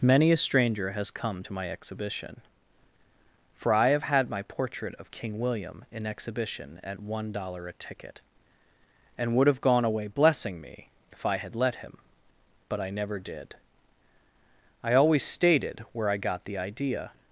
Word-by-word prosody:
Many 135 +6 +7
a 165 - +6
stranger 115 -10 +3
has 100 0 -2
come 100 -5 -5
to 100 - -10
my 95 -2 -5
exhibition 105 +5 -6 1.2
(for - - +2
I 110 +4 +6
have 145 +2 +3
had 135 -4 +3
my 100 0 -4
portrait - - -5
of - - -16
King 110 -1 -7
William 120 -7 -3
in 110 -1 -7
exhibition 85 -7 -5
at 100 +1 -8
one 110 +1 -5
dollar 90 -3 -7
a 90 - -9
ticket), - - -10 1.0
and 120 -1 -1
would 135 +3 +6
have 135 -3 +5
gone 125 -3 +5
away 110 -2 0
blessing 105 - +4
me, - - -16 0.2
if - - -12
I - - +2
had - - -9
let 125 0 +1
him, - - -14 0.7
but 105 - -3
I 95 0 -4
never 105 0 -3
did. 95 - -11 1.3
I 115 +1 +2
always 145 +2 +6
stated 165 -9 +3
where 110 -3 0
I 100 - 0
got 90 -2 -3
the 100 -1 -7
idea. 115 +8 -3
110 Hz, 165 wpm, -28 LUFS, 100-130 Hz, 1.3 s, Many